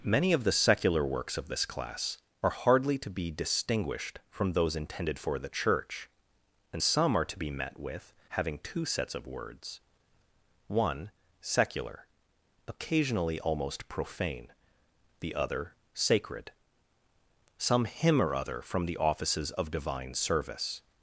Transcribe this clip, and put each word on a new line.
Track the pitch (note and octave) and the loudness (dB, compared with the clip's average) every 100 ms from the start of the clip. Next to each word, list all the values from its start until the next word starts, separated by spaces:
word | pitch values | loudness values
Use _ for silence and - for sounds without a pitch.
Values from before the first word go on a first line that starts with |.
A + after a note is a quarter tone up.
Many | G#2+ A2+ F#3 | 2 2 4
of | D#3+ | 4
the | G#2 | 4
secular | - - G#2 G2 D#2+ | 4 4 6 4 2
works | C#2 C2 - - | 2 -2 -4 -6
of | C2+ | -6
this | - | -6
class | - - A#1+ - - - _ _ | -4 -4 -8 -6 -8 -8 _ _
are | F#2+ | 0
hardly | - B2 C3 C#3 C3+ | 2 6 6 6 -2
to | - | -2
be | F#2+ E2+ | -4 -4
distinguished | D#2 D#2 - - A2+ D#2+ A#1+ - - _ | -2 -2 -2 0 0 0 -4 -8 -12 _
from | - G2 | -2 0
those | E2+ E2 | 4 2
intended | D#2 D2+ - E2 D2+ | 0 -6 -4 -4 -2
for | - C#2 | -2 -4
the | C#2 | -4
Church, | - A2+ D#2+ - - - _ _ _ _ _ _ | -2 0 0 -2 -12 -14 _ _ _ _ _ _
and | - | -2
some | - - D#3+ F#2+ | 2 4 4 4
are | |
to | D2+ - | 0 -4
be | D#2 | -4
met | C#2 C2 - | -4 -6 -6
with, | C#2 C2+ - _ _ | -8 -8 -12 _ _
having | - D#2+ D2+ | -2 -2 -4
two | - E2 | -6 -4
sets | D#2+ - C2 C#2 | -2 -2 -2 -6
of | C2 | -8
words, | B1+ A1+ A#1 - - _ _ _ _ _ _ _ _ _ | -10 -10 -12 -14 -14 _ _ _ _ _ _ _ _ _
one | G#2 G2 C#2 E2+ _ _ _ | 2 2 0 -8 _ _ _
secular, | - - - - A#1 - - _ _ _ _ _ - | -2 2 2 0 -6 -10 -20 _ _ _ _ _ -16
occasionally | - - D#3+ C#3 A2 E2 E2 | -12 0 2 4 2 2 2
almost | E2 D#2 C#2+ - - | 0 0 -2 -4 -6
profane; | - D#2 - F2 C2 A#1 - _ _ _ _ _ _ | -4 -4 -2 -2 -2 -10 -20 _ _ _ _ _ _
the | E2 | -4
other | D2 C2+ C2+ C#2+ _ _ | 0 0 -2 -6 _ _
sacred, | - - A2 - - - _ _ _ _ _ _ _ _ _ _ _ | -4 4 4 2 -10 -12 _ _ _ _ _ _ _ _ _ _ _
some | - B2 | 2 2
hymn | A#2 - E3 D3 | 2 2 4 4
or | E2 C2+ | 4 0
other | C2+ B1 | -4 -8
from | - F#2 E2+ | -2 0 0
the | E2 | 2
offices | D#2 D2+ - D#2+ D2+ | 2 2 -2 -2 -2
of | - D#2+ | -2 -2
divine | D#2+ D2 C2+ C2 | -2 -4 -4 -6
service. | B1+ - D#2+ C2+ A1+ - - _ _ | -6 0 0 0 -6 -8 -8 _ _